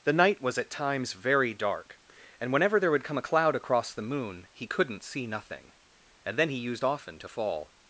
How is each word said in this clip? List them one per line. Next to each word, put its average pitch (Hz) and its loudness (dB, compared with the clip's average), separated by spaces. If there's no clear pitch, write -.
The 147 4
night 180 6
was 127 0
at 123 -4
times 139 -2
very 123 2
dark, 101 -4
and 123 -2
whenever 196 4
there 185 2
would 143 2
come 143 -4
a - -4
cloud 160 2
across - 0
the - -8
moon 107 -6
he 117 -12
couldn't 127 -2
see 127 -8
nothing, 76 -10
and 107 -2
then 160 4
he 135 -4
used 120 -2
often 131 -2
to 95 -14
fall. 87 -4